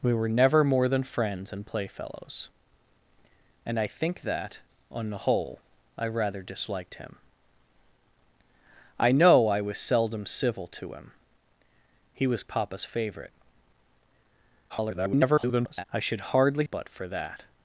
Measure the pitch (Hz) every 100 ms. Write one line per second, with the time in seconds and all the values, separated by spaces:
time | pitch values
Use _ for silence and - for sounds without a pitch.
0 | 123 117 110 113 131 156 143 131 127 131
1 | 131 - 107 92 98 101 104 110 98 -
2 | - - - - - _ _ _ _ _
3 | _ _ _ _ _ _ - 113 107 -
4 | 165 175 110 82 98 - _ _ _ -
5 | 110 101 - 110 73 57 _ _ _ -
6 | 113 113 107 98 92 95 - 98 92 -
7 | - - _ _ _ _ _ _ _ _
8 | _ _ _ _ _ _ _ - - -
9 | 123 135 180 143 110 104 101 98 - 120
10 | 113 107 101 - 127 107 87 - 90 76
11 | - _ _ _ _ _ _ _ _ _
12 | _ - 131 120 - 117 104 95 - 117
13 | 110 90 - _ _ _ _ _ _ _
14 | _ _ _ _ _ _ _ - 110 92
15 | 98 135 156 147 123 127 120 - - 110
16 | - 104 - 131 135 143 151 87 - -
17 | 92 90 78 - - _